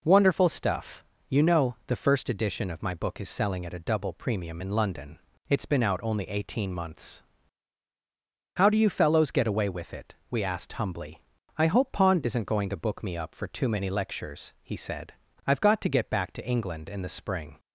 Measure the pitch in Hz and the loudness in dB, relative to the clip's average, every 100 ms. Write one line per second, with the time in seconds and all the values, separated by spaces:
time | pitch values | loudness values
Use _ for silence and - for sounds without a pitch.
0 | 151 196 190 - 185 - 110 80 - - | 6 6 6 4 2 2 -2 -2 -8 -18
1 | _ _ _ 135 160 165 127 - - 123 | _ _ _ 2 4 4 2 -4 -6 -2
2 | - 135 - 101 107 - 101 82 98 87 | 2 2 0 -2 -2 -2 -4 -2 -4 -2
3 | 95 - 98 - 104 92 87 87 82 107 | -4 -4 -4 0 0 0 -4 -6 -2 -2
4 | 92 - - 104 82 82 95 107 104 82 | -2 -4 -4 -2 -4 -6 -2 0 0 -2
5 | 71 - _ _ _ 139 - 139 110 92 | -10 -16 _ _ _ -2 0 0 2 0
6 | 110 107 95 104 - - 98 90 82 82 | 0 -2 -2 -4 -4 -4 -4 -4 -6 -8
7 | - - _ _ _ _ _ _ _ _ | -10 -10 _ _ _ _ _ _ _ _
8 | _ _ _ _ _ - 202 214 214 - | _ _ _ _ _ 2 4 6 2 4
9 | 156 160 156 - 110 104 101 90 82 80 | 4 6 4 2 2 2 0 -2 -8 -10
10 | - - _ 120 95 90 - - 101 85 | -12 -20 _ -2 -2 -4 -6 -4 -4 -4
11 | 76 - _ _ _ - 160 196 277 - | -10 -12 _ _ _ 0 2 2 0 4
12 | 190 185 123 120 101 107 98 87 110 - | 4 4 2 -2 0 0 0 -2 -2 -2
13 | 104 85 80 - 92 - 123 104 95 98 | -4 -4 -6 -6 -8 -2 0 0 0 -2
14 | 95 - 78 71 - _ _ 98 - - | -4 -6 -8 -6 -8 _ _ -6 -4 -6
15 | - _ _ _ - 139 208 220 160 123 | -10 _ _ _ -2 2 4 2 2 0
16 | - 107 92 - - 123 101 80 80 101 | 0 -2 -4 -8 -2 -2 0 -6 -8 -6
17 | 90 - - 90 73 73 _ | -4 -4 -2 -6 -6 -16 _